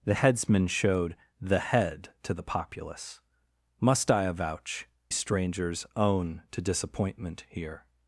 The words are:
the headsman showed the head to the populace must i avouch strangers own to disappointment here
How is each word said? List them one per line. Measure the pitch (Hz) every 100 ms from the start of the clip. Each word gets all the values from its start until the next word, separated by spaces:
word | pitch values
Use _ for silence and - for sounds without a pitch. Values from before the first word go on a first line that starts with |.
the | -
headsman | 98 135 120 - 101 92
showed | - 104 92 85 - _ _
the | 92 95
head | - 123 90 71 - _
to | -
the | 85
populace | - 87 82 - 80 80 - - _ _ _ _ _ _
must | 117 135 -
i | 107
avouch | 95 87 80 78 - - - _ _
strangers | - - 98 90 92 85 85 - -
own | 104 95 85 80 _
to | -
disappointment | 95 90 - - 98 - 87 82 -
here | 87 78 78 _ _